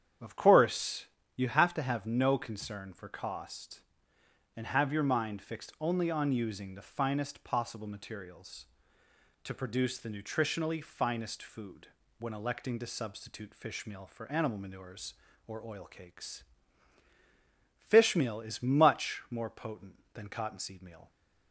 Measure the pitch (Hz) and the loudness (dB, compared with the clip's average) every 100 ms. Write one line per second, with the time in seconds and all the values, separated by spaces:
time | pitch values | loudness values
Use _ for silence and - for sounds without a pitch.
0 | _ _ 113 - 196 175 113 - - - | _ _ -14 6 10 12 10 2 -6 -8
1 | - _ _ - 127 143 175 - 131 117 | -14 _ _ -2 2 4 4 2 -2 -2
2 | 101 120 135 135 - 104 - 104 95 92 | 0 2 4 2 -2 -8 -8 -10 -10 -14
3 | 101 - 107 90 85 - - - _ _ | -14 -6 -6 -6 -10 -14 -16 -20 _ _
4 | _ _ _ _ _ - 113 135 143 151 | _ _ _ _ _ -10 0 0 2 0
5 | 143 123 110 104 - 113 - - 156 180 | 2 2 0 -6 -10 -12 -12 -6 -2 0
6 | 170 156 147 123 113 98 98 95 - - | 0 0 0 0 0 -4 -10 -12 -12 -2
7 | 135 139 139 - - 123 117 107 104 101 | 0 0 -4 -10 -2 -2 -2 -8 -8 -10
8 | - 107 90 85 92 - - _ _ _ | -10 -10 -10 -16 -18 -20 -20 _ _ _
9 | _ _ _ _ - 123 127 123 127 - | _ _ _ _ -10 -6 -2 0 0 -2
10 | 113 104 - - 143 - 160 160 - - | -8 -8 -4 0 0 0 -2 -4 -8 -2
11 | 120 117 110 - - - 101 71 - _ | 0 0 -6 -12 -12 -12 -12 -14 -20 _
12 | _ _ 117 107 113 120 135 117 117 - | _ _ -8 -4 -4 -4 -4 -6 -6 -6
13 | 110 95 - - 104 - 113 - - 98 | -6 -8 -16 -12 -14 -10 -10 -8 -10 -12
14 | 95 - 113 151 147 104 98 95 92 92 | -14 -14 -4 0 0 -2 -8 -10 -14 -14
15 | - - _ _ - 110 113 101 87 - | -14 -16 _ _ -12 -10 -8 -12 -12 -16
16 | 90 - - - - _ _ _ _ _ | -18 -14 -14 -14 -18 _ _ _ _ _
17 | _ _ _ _ _ _ _ _ _ 220 | _ _ _ _ _ _ _ _ _ 8
18 | 220 175 127 110 113 - 123 143 156 120 | 8 2 0 -2 -8 -4 2 8 8 6
19 | - - - 117 113 - 113 101 95 - | -6 -8 -8 -6 -6 -6 -8 -8 -14 -20
20 | _ - 101 - 107 98 - 95 90 82 | _ -12 -10 -6 -6 -6 -12 -12 -16 -18
21 | - _ _ _ _ | -20 _ _ _ _